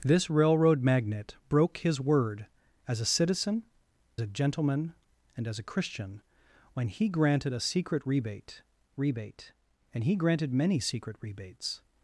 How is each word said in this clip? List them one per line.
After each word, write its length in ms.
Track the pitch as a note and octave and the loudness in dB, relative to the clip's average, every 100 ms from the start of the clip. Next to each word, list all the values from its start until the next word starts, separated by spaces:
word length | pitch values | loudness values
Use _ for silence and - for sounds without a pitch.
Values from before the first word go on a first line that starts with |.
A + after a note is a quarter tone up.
This 280 | B2+ F3 - | 4 2 4
railroad 500 | D3+ D#3 D#3+ D#3+ D3+ | 4 4 6 6 4
magnate 540 | B2+ B2+ G#2+ G#2 G#2 - _ | 4 2 0 -6 -10 -18 _
broke 300 | D3 E3+ - | 2 2 0
his 240 | E3+ C#3 | -4 -2
word 460 | C3+ D3 A2+ G#2 G#2 _ _ _ - | 2 2 2 -4 -14 _ _ _ -8
as 120 | A2+ | -4
a 60 | |
citizen, 600 | A2+ - E3+ F#3 - A3 - _ _ _ _ - | -2 0 0 0 -2 -4 -6 _ _ _ _ -8
a 80 | A2 | -8
gentleman, 680 | G2+ C#3+ C#3 D3 C#3 E3 - _ _ _ - | -2 -2 0 0 0 -4 -10 _ _ _ -8
and 120 | A2+ | -8
as 100 | G#2+ | -8
a 40 | |
Christian, 600 | G#2+ - - - G2 G#2 _ _ _ _ _ | -6 -6 -4 -8 -10 -12 _ _ _ _ _
when 120 | - A#2+ | -6 -6
he 220 | - G#3+ | -2 -2
granted 440 | E3 D3+ C#3+ C#3 | 2 4 4 0
a 60 | B2 | -4
secret 420 | - F#3 F3 D3+ C3 | -2 -2 0 -4 0
rebate 560 | C#3 A2 G2 - - _ _ _ - | -2 -2 -10 -16 -20 _ _ _ -4
rebate, 540 | C#3+ A#2 G#2 - - _ _ _ _ | -2 -2 -8 -16 -20 _ _ _ _
and 120 | A#2+ | -4
he 100 | A2+ | 0
granted 380 | G3+ E3 E3 D3+ | 2 2 2 2
many 260 | B2+ E3+ E3 | 2 2 0
secret 380 | - A#2 - G#2+ | -2 -6 -8 -12
rebates. 600 | A2 G2+ F#2+ - - - _ _ | -12 -12 -14 -10 -10 -10 _ _